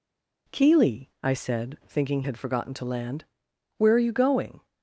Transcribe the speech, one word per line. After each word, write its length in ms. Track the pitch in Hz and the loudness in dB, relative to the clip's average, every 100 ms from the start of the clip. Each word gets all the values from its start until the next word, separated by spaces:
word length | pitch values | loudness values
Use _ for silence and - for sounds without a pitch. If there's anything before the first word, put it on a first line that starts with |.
| _ _ _ _ _ | _ _ _ _ _
"Keeley," 580 | - 277 330 180 110 135 _ | 2 4 6 4 0 -14 _
I 120 | 135 | -2
said, 440 | 135 - 117 120 143 _ | -2 -2 -4 -4 -12 _
thinking 360 | - 139 139 | -4 -2 -2
had 160 | 139 117 | -4 -6
forgotten 360 | 123 123 - | -4 -4 -6
to 120 | 135 123 | -8 -6
land, 380 | 123 120 143 - _ _ _ _ _ | -6 -6 -10 -12 _ _ _ _ _
"where 160 | 214 | 2
are 60 | 233 | 4
you 120 | 240 | 2
going?" 480 | 226 262 254 110 - _ _ | 0 0 0 -4 -14 _ _